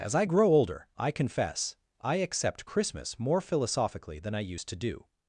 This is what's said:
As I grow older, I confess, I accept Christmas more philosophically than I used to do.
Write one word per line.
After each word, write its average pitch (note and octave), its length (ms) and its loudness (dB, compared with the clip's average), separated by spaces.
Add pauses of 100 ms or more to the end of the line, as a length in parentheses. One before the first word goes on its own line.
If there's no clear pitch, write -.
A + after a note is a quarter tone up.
As G#2+ 140 -4
I F#3+ 100 4
grow G3 240 6
older, A#2 480 4
I C3 160 0
confess, - 640 -2 (240)
I C#3 160 0
accept F3+ 500 -2
Christmas - 560 -4
more C#3+ 220 2
philosophically A2+ 760 -2
than G#2 160 -4
I G2 200 -4
used E2+ 160 -8
to - 60 -6
do. F#2 320 -4 (220)